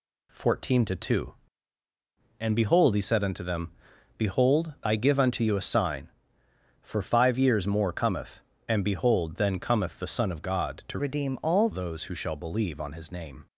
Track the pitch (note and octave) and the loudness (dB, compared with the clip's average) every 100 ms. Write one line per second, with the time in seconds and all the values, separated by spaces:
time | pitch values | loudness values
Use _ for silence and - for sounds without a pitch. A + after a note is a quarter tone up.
0 | _ _ _ - B2 - - B2+ G#2+ F#2+ | _ _ _ -2 0 0 2 2 2 -2
1 | - G#2+ C2 - _ _ _ _ _ _ | 0 0 0 -12 _ _ _ _ _ _
2 | _ _ _ _ A2+ A2 G#2 F3 D3+ G2+ | _ _ _ _ 0 2 4 6 6 4
3 | - A2 G2 F#2 F2+ E2+ E2+ - - - | 2 2 0 -2 -4 -4 -4 -10 -20 -20
4 | _ _ G#2 - B2+ D3 E3+ - G#2+ A2 | _ _ -2 2 2 2 -2 -6 -2 0
5 | B2+ C#3 C3 - A2 G2+ - A2+ F2+ C#2+ | 2 2 2 2 0 0 0 0 0 -4
6 | D2 _ _ _ _ _ _ _ - G#2+ | -10 _ _ _ _ _ _ _ -6 -6
7 | - A#2 B2+ B2+ C3 A2 F#2 G#2 F#2+ - | 0 2 2 4 2 2 2 0 0 0
8 | A#2 E2+ - - _ _ - A2 G2 F2+ | -2 -2 -8 -16 _ _ -2 0 0 0
9 | B2 G#2 E2 E2 G2+ F#2 - A#2 F2 - | 2 2 0 0 0 0 0 0 0 -4
10 | F2+ - G#2 D#2+ F#2 F#2 D2 C#2 - - | -4 -2 -2 -2 -4 -2 -2 -6 -10 -6
11 | C#3+ D3 C#3 C3 D#3 F#3 A3+ F2+ F2+ D#2+ | -4 -4 -4 -4 0 2 0 -2 -4 -6
12 | - F2+ F2+ D#2 E2 G2+ G2 C#2+ D2 D#2 | -6 -6 -4 -4 -4 -2 -2 -4 -8 -8
13 | D#2 F2 D#2 C2+ C#2 | -10 -10 -10 -14 -18